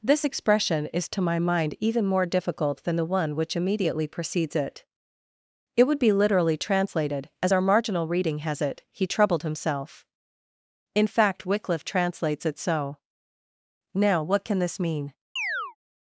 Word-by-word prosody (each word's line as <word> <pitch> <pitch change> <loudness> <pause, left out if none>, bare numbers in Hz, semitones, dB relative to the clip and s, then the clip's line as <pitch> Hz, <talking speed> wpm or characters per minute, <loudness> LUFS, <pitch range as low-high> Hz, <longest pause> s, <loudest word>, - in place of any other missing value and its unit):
This 290 +5 +3
expression 210 - +2
is 175 0 -2
to 195 - -3
my 170 -2 +1
mind 170 -3 +1
even 225 0 +1
more 190 -1 +2
difficult 170 -5 -2
than 170 - -1
the 165 -1 -1
one 170 -6 0
which 160 +2 -2
immediately 175 -4 0
precedes 165 0 -3
it. 145 -3 -3 0.9
It 245 - +8
would 290 +3 +1
be 230 -6 +5
literally 195 -5 +3
translated, 155 -6 -1
as 185 +1 +4
our 185 -1 +5
marginal 195 -3 +2
reading 170 -3 -1
has 150 -1 -4
it," 145 - -3
He 190 - -2
troubled 185 -4 +3
himself." 155 -2 -4 0.9
In 210 0 +4
fact, 200 -3 +2
Wycliffe 185 -5 -1
translates 175 -5 -1
it 155 -2 -2
so. 150 -4 -2 1.0
Now 195 -3 +3
what 195 +6 0
can 205 -4 0
this 175 +1 -2
mean 150 -5 -3
175 Hz, 155 wpm, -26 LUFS, 155-200 Hz, 1.0 s, It